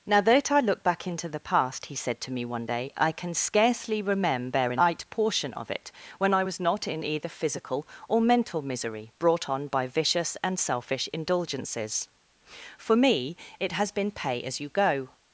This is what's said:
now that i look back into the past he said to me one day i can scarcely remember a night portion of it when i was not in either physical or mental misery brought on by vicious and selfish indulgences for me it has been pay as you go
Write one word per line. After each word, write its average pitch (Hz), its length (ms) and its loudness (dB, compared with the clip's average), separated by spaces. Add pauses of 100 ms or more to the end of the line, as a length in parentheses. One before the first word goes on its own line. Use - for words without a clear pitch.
now 208 180 6
that 240 300 4
i 285 100 6
look 208 200 2
back - 240 0
into 170 240 -4
the 151 100 -6
past 135 460 0
he 143 100 -12
said 123 260 -4
to - 100 -8
me 123 120 -4
one 120 220 -4
day 120 320 -4
i 160 160 4
can 175 240 -8
scarcely 220 640 2
remember 135 720 0
a 127 40 -2
night 170 340 2
portion 208 460 -2
of - 160 -8
it - 200 -8 (280)
when 196 160 4
i 190 80 2
was 190 180 -4
not 185 260 0
in 156 200 -4
either 156 240 -4
physical - 580 -4 (220)
or 226 120 4
mental 233 400 2
misery 113 580 -6
brought 165 300 4
on 139 200 -2
by 131 180 0
vicious 160 560 -2
and 185 160 0
selfish - 540 -2
indulgences 156 960 -4 (680)
for - 200 2
me 175 400 2 (220)
it 190 120 -2
has 196 220 -2
been 202 180 -2
pay 127 320 -4
as - 160 -6
you 143 100 -6
go 143 420 2 (220)